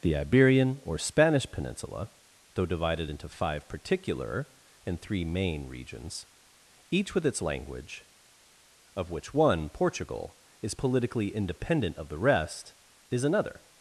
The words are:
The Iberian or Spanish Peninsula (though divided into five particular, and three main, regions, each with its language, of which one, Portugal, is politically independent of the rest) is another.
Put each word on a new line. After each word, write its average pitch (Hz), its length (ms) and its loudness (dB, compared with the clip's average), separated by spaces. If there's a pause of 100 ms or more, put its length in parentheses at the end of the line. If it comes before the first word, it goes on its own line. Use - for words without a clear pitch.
The 80 140 4
Iberian 131 680 6
or 80 140 -4
Spanish 151 540 4
Peninsula - 600 -6 (440)
(though 95 100 2
divided 82 460 0
into 73 180 -8
five 76 400 -4
particular, 82 840 -4 (380)
and 90 140 -2
three 92 240 -2
main, 82 420 -2
regions, 64 580 -12 (640)
each 190 240 -2
with 165 140 0
its 113 160 -2
language, 69 640 -6 (920)
of 90 160 -4
which 80 240 -8
one, 98 340 4
Portugal, - 680 -4 (260)
is 110 100 -4
politically 123 640 0
independent 101 640 0
of 80 120 -10
the 76 100 -8
rest) 101 560 2 (340)
is 123 140 0
another. 170 400 0 (180)